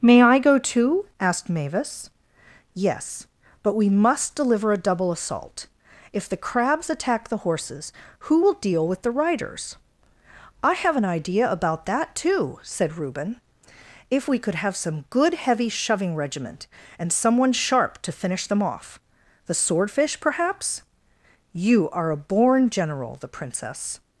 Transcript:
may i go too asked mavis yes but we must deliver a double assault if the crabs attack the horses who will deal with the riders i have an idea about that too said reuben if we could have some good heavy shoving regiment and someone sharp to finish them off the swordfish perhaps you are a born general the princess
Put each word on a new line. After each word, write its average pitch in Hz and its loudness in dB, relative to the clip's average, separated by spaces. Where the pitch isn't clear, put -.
may 240 10
i 247 6
go 277 6
too 262 0
asked 180 -2
mavis 165 -6
yes - -4
but 208 0
we 214 2
must 208 2
deliver 220 0
a 196 -2
double 180 0
assault - -8
if - -6
the - -4
crabs 269 -2
attack 247 -4
the 214 -6
horses 156 -6
who 320 2
will 381 4
deal 165 0
with 185 -4
the 240 0
riders 294 -4
i 330 2
have 349 0
an 233 0
idea 180 0
about 160 -2
that 247 -4
too 311 -2
said 160 -4
reuben 151 -8
if 269 0
we 262 2
could 202 -4
have 180 -2
some 156 -6
good 302 2
heavy 240 0
shoving 196 -2
regiment 139 -8
and 170 -4
someone 247 2
sharp - 0
to 165 -8
finish 185 -4
them 202 0
off - -8
the - -2
swordfish 208 0
perhaps - -2
you 185 2
are 165 -2
a 151 -2
born 247 4
general 139 -4
the 123 -16
princess - -12